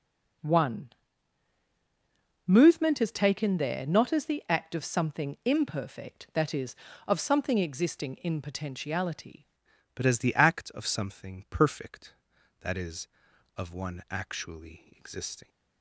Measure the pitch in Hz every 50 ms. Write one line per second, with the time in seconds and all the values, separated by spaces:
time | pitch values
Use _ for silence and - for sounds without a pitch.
0 | _ _ _ _ _ _ _ _ - 151 165 165 151 131 110 104 - 120 _ _
1 | _ _ _ _ _ _ _ _ _ _ _ _ _ _ _ _ _ _ _ _
2 | _ _ _ _ _ _ _ _ _ - 185 220 277 330 339 - 320 320 294 -
3 | 233 202 _ - 208 202 196 - 220 202 190 170 147 123 127 135 131 143 170 208
4 | 247 - 320 311 - - 302 285 - - 170 160 - - - 160 - - - 190
5 | 160 156 - - 147 139 139 _ _ 240 285 320 294 - - 147 120 - - -
6 | 113 - _ _ - _ _ 160 156 147 - 143 131 123 - - - - - -
7 | - - 196 160 - - 277 294 - - 254 208 185 151 135 127 175 170 - -
8 | 156 131 135 - - 170 160 151 - 147 135 - 156 143 131 - - 147 156 175
9 | 185 175 156 - - 139 - - _ _ _ _ _ _ _ _ _ _ _ -
10 | 123 131 120 - - 123 - - 147 165 - - - - - - - - - -
11 | 101 98 - - - 95 95 95 - _ - - 156 143 - - - - - -
12 | - - _ _ _ _ _ _ _ _ _ _ - 90 92 92 90 85 80 -
13 | - _ _ _ _ _ _ _ _ _ _ - 92 85 85 90 92 90 87 87
14 | - _ 95 95 95 _ - - - - 82 80 80 82 82 - _ _ - _
15 | _ - - - - - - - - _ _ _ _ _ _ _